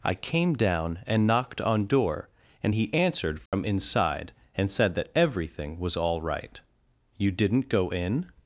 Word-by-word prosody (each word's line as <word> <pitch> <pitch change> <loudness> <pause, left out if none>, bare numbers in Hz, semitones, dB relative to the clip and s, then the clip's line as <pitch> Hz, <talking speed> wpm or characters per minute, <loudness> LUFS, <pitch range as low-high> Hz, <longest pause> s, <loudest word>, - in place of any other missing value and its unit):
I 95 - +1
came 165 - +1
down 85 -7 0
and 110 0 +3
knocked 120 +3 +1
on 110 -2 +2
door, 135 +6 +1 0.3
and 105 - +2
he 110 +6 -1
answered 155 - +1
from 95 +4 -4
inside 100 -2 0 0.2
and 95 +1 0
said 100 -4 +4
that - - -4
everything 85 - 0
was 90 -1 -2
all 85 -1 0
right" 80 -1 -6 0.6
"You 100 0 +1
didn't 110 +8 +1
go 90 -1 +2
in?" 100 - -2
100 Hz, 165 wpm, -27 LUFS, 90-120 Hz, 0.6 s, said